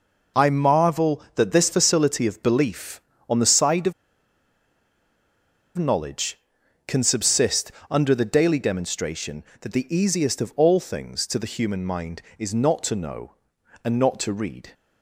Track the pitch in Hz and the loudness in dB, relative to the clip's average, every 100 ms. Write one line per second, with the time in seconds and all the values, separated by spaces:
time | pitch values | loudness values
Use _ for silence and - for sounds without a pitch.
0 | _ _ _ 127 143 143 143 151 170 165 | _ _ _ 2 2 4 4 4 2 2
1 | 160 143 - - 104 165 170 - - 160 | 0 -2 -6 -2 2 4 2 2 2 4
2 | 143 - 113 - 123 123 139 - - - | 2 2 -2 0 0 2 0 -4 -16 -18
3 | _ _ - 117 117 - 147 170 175 - | _ _ -2 2 2 4 2 2 -2 -6
4 | _ _ _ _ _ _ _ _ _ _ | _ _ _ _ _ _ _ _ _ _
5 | _ _ _ _ _ _ _ 170 151 95 | _ _ _ _ _ _ _ -4 0 -2
6 | 76 69 - - _ _ _ _ - 135 | -4 -8 -8 -8 _ _ _ _ -4 0
7 | 120 123 - - 120 - - - - 147 | 0 0 0 2 2 0 -6 -18 -4 0
8 | 139 123 110 151 170 147 113 92 87 - | 2 2 2 2 2 2 0 -2 -6 -6
9 | 80 80 - 76 - _ - 127 127 170 | -6 -6 -10 -12 -16 _ -4 -4 -2 -2
10 | 202 180 139 - 110 - 160 185 - 80 | 0 0 -2 -2 -6 4 4 4 0 -8
11 | 64 64 - 113 113 - 110 95 92 90 | -8 -8 -4 -4 -6 -4 -2 -2 -4 -4
12 | 82 82 - - 107 113 143 - - 107 | -6 -12 -16 -10 -4 0 2 0 -4 -4
13 | 78 58 60 _ _ _ _ - 120 120 | -6 -8 -12 _ _ _ _ -8 -2 2
14 | 131 - - 101 104 64 - _ _ _ | 0 0 -6 -4 -6 -8 -20 _ _ _